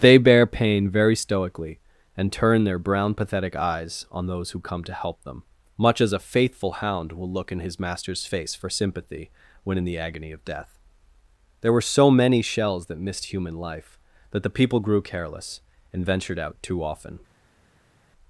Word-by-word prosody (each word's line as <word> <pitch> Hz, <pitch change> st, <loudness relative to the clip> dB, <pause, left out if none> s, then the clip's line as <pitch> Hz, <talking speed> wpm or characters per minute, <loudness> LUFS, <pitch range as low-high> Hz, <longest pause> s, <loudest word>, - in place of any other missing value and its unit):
They 130 Hz, 0 st, +13 dB
bear 120 Hz, -2 st, +9 dB
pain 105 Hz, -3 st, +1 dB
very 110 Hz, +3 st, +4 dB
stoically, 90 Hz, -6 st, -4 dB, 0.4 s
and 95 Hz, +1 st, -2 dB
turn 115 Hz, -1 st, +4 dB
their 95 Hz, -4 st, 0 dB
brown 100 Hz, +3 st, 0 dB
pathetic 100 Hz, -3 st, -4 dB
eyes 85 Hz, 0 st, -4 dB
on 90 Hz, 0 st, -6 dB
those 90 Hz, -1 st, -6 dB
who 90 Hz, -, -9 dB
come 90 Hz, 0 st, -8 dB
to -, -, -11 dB
help -, -, -7 dB
them, -, -, -15 dB, 0.3 s
much 120 Hz, +3 st, +4 dB
as 115 Hz, -3 st, +4 dB
a 100 Hz, -, +1 dB
faithful 125 Hz, 0 st, 0 dB
hound 95 Hz, -5 st, -4 dB
will 90 Hz, +2 st, -9 dB
look 95 Hz, 0 st, -6 dB
in 90 Hz, -, -5 dB
his 85 Hz, 0 st, -9 dB
master's 90 Hz, 0 st, -5 dB
face -, -, -5 dB
for -, -, -9 dB
sympathy 100 Hz, -4 st, -5 dB, 0.4 s
when 95 Hz, -1 st, -2 dB
in 90 Hz, -, -2 dB
the 90 Hz, -1 st, -4 dB
agony 80 Hz, -1 st, -8 dB
of 80 Hz, -, -18 dB
death. -, -, -10 dB, 0.9 s
There 115 Hz, 0 st, +3 dB
were 120 Hz, -2 st, +2 dB
so 140 Hz, -1 st, +9 dB
many 125 Hz, -2 st, +6 dB
shells 100 Hz, -6 st, -2 dB
that 85 Hz, -1 st, -11 dB
missed 95 Hz, +1 st, -7 dB
human 90 Hz, -4 st, -6 dB
life 80 Hz, -2 st, -11 dB, 0.3 s
that -, -, -3 dB
the -, -, -2 dB
people 125 Hz, -2 st, +2 dB
grew 105 Hz, -1 st, +1 dB
careless 85 Hz, -6 st, -9 dB, 0.3 s
and 90 Hz, -2 st, -6 dB
ventured 95 Hz, +1 st, -2 dB
out -, -, -7 dB
too 90 Hz, -3 st, -5 dB
often. 75 Hz, 0 st, -9 dB
95 Hz, 185 wpm, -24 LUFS, 90-110 Hz, 0.9 s, They